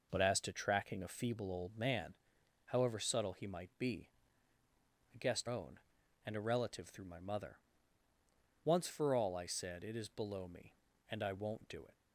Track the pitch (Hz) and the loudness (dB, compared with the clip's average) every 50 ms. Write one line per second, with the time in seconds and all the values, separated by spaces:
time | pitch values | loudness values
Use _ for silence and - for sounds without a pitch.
0 | _ _ - 92 95 95 101 - - - 92 - - - 101 101 - - 113 98 | _ _ 4 6 6 6 6 4 0 -2 -6 -2 2 4 4 4 2 0 -6 -6
1 | 90 87 - - 127 120 117 107 101 95 90 90 90 90 107 113 113 135 131 104 | -6 -6 -4 -2 -2 0 0 -2 -2 -2 -2 -2 -4 -6 -4 -2 0 0 0 0
2 | 82 - - _ _ _ _ _ _ _ _ _ _ - - 123 127 123 110 104 | -2 -6 -12 _ _ _ _ _ _ _ _ _ _ 0 2 4 4 4 2 0
3 | - - - 120 104 95 92 - 110 101 95 85 90 90 _ _ 127 127 107 82 | -2 0 2 2 0 0 -4 -4 -6 -6 -6 -6 -8 -10 _ _ 0 0 0 -2
4 | - - _ _ _ _ _ _ _ _ _ _ _ _ _ _ _ _ _ _ | -8 -14 _ _ _ _ _ _ _ _ _ _ _ _ _ _ _ _ _ _
5 | _ _ - 117 - 131 117 - - 117 123 113 85 65 - - _ _ _ _ | _ _ -14 -2 0 0 0 2 -2 -2 -4 -4 -4 -8 -12 -18 _ _ _ _
6 | _ _ _ _ _ 120 107 107 104 113 120 123 120 104 - - 87 - - - | _ _ _ _ _ -4 -4 -2 2 2 2 2 2 0 -4 -10 -12 -12 -12 -12
7 | 95 90 85 85 90 98 104 104 87 64 53 - _ _ _ _ _ _ _ _ | -10 -10 -10 -10 -4 -4 -2 -2 -4 -6 -12 -16 _ _ _ _ _ _ _ _
8 | _ _ _ _ _ _ _ _ _ _ _ _ _ 147 165 180 165 - - - | _ _ _ _ _ _ _ _ _ _ _ _ _ 4 6 6 4 -2 0 2
9 | 151 143 131 123 110 95 90 90 87 87 - - - 90 87 87 90 107 110 117 | 4 6 6 6 4 4 2 -2 -2 -2 -4 -4 -4 -4 -6 -6 -6 -4 -4 -4
10 | 107 104 _ - 110 104 98 95 92 87 87 - - - _ _ _ _ _ _ | -6 -6 _ -4 -2 -2 -2 -4 -6 -8 -10 -14 -16 -18 _ _ _ _ _ _
11 | _ - 113 107 107 98 98 95 104 107 110 - - _ - 78 67 - _ _ | _ -6 -2 0 0 0 0 -2 -2 -4 -4 -6 -8 _ -10 -10 -10 -12 _ _
12 | _ _ | _ _